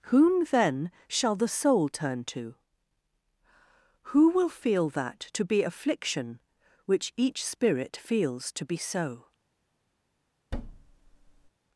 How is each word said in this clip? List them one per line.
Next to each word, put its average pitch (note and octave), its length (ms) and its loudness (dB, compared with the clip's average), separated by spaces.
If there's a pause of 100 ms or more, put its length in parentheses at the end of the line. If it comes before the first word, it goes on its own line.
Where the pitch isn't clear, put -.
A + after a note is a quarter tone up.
Whom, E4+ 400 6
then, F3 460 0 (160)
shall A3 280 0
the A3 120 0
soul A3+ 400 2
turn B2+ 380 -6
to? A#2+ 300 -10 (1500)
Who D4+ 260 6
will F4+ 200 2
feel F#3 400 0
that C3+ 300 -6 (160)
to G#3 100 -2
be G3+ 180 2
affliction - 760 -6 (440)
which - 320 -2
each B3+ 280 -2
spirit D3 520 -2
feels C#3+ 560 -4
to - 120 -10
be E3+ 120 -6
so? C#3+ 520 -8 (2500)